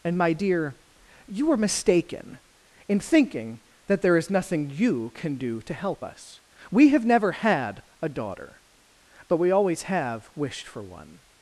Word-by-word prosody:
And, 170 +1 -2
my 170 -2 +3
dear, 165 -6 -1 0.5
you 285 +11 0
are 290 - +3
mistaken 180 -5 0 0.5
in 205 0 +1
thinking 150 - +1 0.3
that 200 -1 +1
there 175 -3 +5
is 165 +3 -2
nothing 180 -7 -2
you 140 - -1
can 155 -4 -6
do 120 -4 -6
to 110 - -9
help - - -6
us. - - -15 0.3
We 280 +9 +8
have 290 -5 +3
never 235 -5 +4
had 155 - -1 0.2
a - - -2
daughter, - - -10 0.7
but 175 - +2
we 175 +2 +2
always 190 -4 +2
have 125 - -4
wished 145 -4 -7
for 110 - -14
one. 85 -5 -19
175 Hz, 165 wpm, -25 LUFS, 135-200 Hz, 0.7 s, We